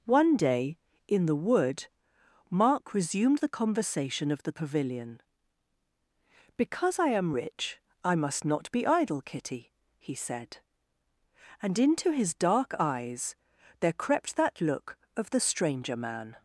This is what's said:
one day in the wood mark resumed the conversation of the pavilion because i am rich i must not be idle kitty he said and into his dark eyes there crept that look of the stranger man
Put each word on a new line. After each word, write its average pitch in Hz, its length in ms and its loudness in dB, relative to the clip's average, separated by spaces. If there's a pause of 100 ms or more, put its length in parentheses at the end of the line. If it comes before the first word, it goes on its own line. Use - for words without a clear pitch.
one 294 320 6
day 131 400 2 (300)
in 190 180 4
the 156 100 4
wood 156 520 2 (640)
mark 233 440 2
resumed 208 460 2
the 294 120 -2
conversation 180 800 -2
of 147 120 -2
the 151 100 -6
pavilion 127 680 -6 (1300)
because 359 440 -2
i 339 80 4
am 190 260 2
rich - 480 -6 (240)
i 180 120 2
must 147 280 -2
not 151 280 -2
be - 140 0
idle 277 360 2
kitty - 500 -12 (260)
he - 180 -10
said - 420 -10 (1040)
and 196 180 -2
into 320 320 4
his 226 220 0
dark 208 460 0
eyes 123 560 -4 (440)
there 165 140 2
crept - 420 -2
that - 240 0
look - 380 -4 (180)
of - 140 -6
the 254 100 0
stranger 131 560 -2
man 113 380 -8 (100)